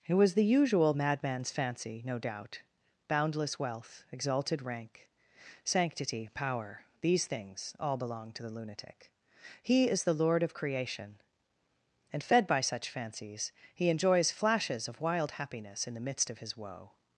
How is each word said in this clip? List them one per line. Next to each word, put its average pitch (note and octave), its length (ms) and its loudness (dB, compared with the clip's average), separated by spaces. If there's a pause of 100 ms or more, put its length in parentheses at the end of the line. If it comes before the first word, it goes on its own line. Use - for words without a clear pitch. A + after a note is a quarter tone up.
It E3+ 80 2
was G3 180 6
the G#3 120 4
usual G#3 500 6
madman's C#3+ 580 0
fancy, A#2+ 540 -4
no B2 140 -4
doubt. G#2+ 420 -8 (460)
Boundless D3+ 520 0
wealth, A#2 520 -6
exalted C3+ 500 -2
rank, A#2 480 -10 (540)
sanctity, C3+ 720 -2
power A#2+ 500 -4 (180)
these E3+ 260 2
things G2 520 -8
all C#3+ 160 0
belong A#2 380 -6
to - 100 -10
the A2+ 80 -6
lunatic. A2 580 -12 (540)
He B3+ 240 4
is - 160 0
the F3 80 2
lord D#3+ 320 4
of D#3+ 100 -2
creation, B2 680 -6 (920)
and, D3 100 -4
fed A#3+ 240 4
by D3 140 2
such - 300 -4
fancies, A2 640 -8 (200)
he F3+ 140 0
enjoys F3 460 4
flashes G3+ 560 0
of A#2+ 100 -12
wild D#3+ 320 0
happiness G#2+ 560 -8
in B2 60 -8
the A2+ 80 -8
midst C3 280 -2
of A#2 100 -10
his A2 180 -12
woe. G2 340 -12 (260)